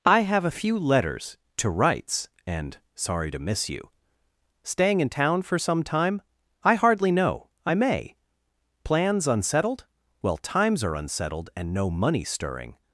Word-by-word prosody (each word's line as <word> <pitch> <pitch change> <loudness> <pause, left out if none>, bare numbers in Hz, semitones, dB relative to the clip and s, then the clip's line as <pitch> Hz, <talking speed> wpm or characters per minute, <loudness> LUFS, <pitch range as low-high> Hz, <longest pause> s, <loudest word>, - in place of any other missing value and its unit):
I 225 - +8
have 200 -3 +1
a 170 - +1
few 220 +8 -1
letters 135 - +1 0.2
to - - +1
writes - - +1 0.2
and" 80 -6 -6 0.2
"Sorry 85 -2 -2
to - - -7
miss - - -2
you. - - -10 0.7
Staying 190 +1 +2
in 145 -6 +1
town 150 +8 +1
for 180 -1 -1
some 165 0 0
time?" 175 +6 0 0.4
"I 210 +4 +7
hardly 220 -5 +4
know. 180 -1 +1 0.2
I 160 - +3
may." 245 +6 0 0.7
"Plans 180 +2 +1
unsettled? 150 - +1 0.4
Well, - - -1
times 205 +2 +1
are 80 - -2
unsettled 75 +2 -5
and 85 0 -6
no 95 -1 -1
money 85 +2 0
stirring. - - -6
165 Hz, 155 wpm, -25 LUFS, -, 0.7 s, I